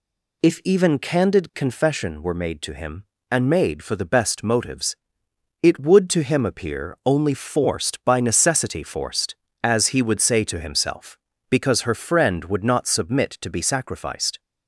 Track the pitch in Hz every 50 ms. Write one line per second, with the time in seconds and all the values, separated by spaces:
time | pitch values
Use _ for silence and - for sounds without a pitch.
0 | _ _ _ _ _ _ _ _ - 165 165 - _ 185 190 185 185 175 147 131
1 | - - 165 175 185 202 196 202 165 - _ - 147 131 - - 165 156 143 -
2 | - 90 78 76 76 90 85 87 87 82 80 76 - - 71 71 82 78 78 95
3 | - _ _ _ _ _ 123 127 127 131 160 185 160 92 76 76 - - 113 90
4 | 98 82 - 123 104 - - - - 104 117 123 - - 65 67 - - - _
5 | _ _ _ _ _ _ _ _ _ _ _ _ - 170 165 - 131 156 190 208
6 | 190 175 - 175 143 120 156 143 117 98 - - - 78 71 69 71 87 - _
7 | _ 127 139 147 151 147 135 - - - - 156 131 - - - - - - -
8 | _ 131 127 127 120 117 113 - - 170 160 - - 104 - 82 73 - - 78
9 | 67 - - - - - - _ _ _ _ _ - 117 113 110 101 - - 131
10 | 123 110 107 95 - - 123 113 104 - - 82 80 80 71 - - - - -
11 | - - - _ _ _ _ _ _ _ 131 127 - 139 120 - - 123 110 -
12 | - - 170 170 151 110 90 82 78 85 98 95 98 123 123 120 - - - -
13 | 92 80 127 139 113 - - _ - 90 82 90 85 - 139 131 120 - 87 -
14 | - 73 - - - - - - _ _ _ _ _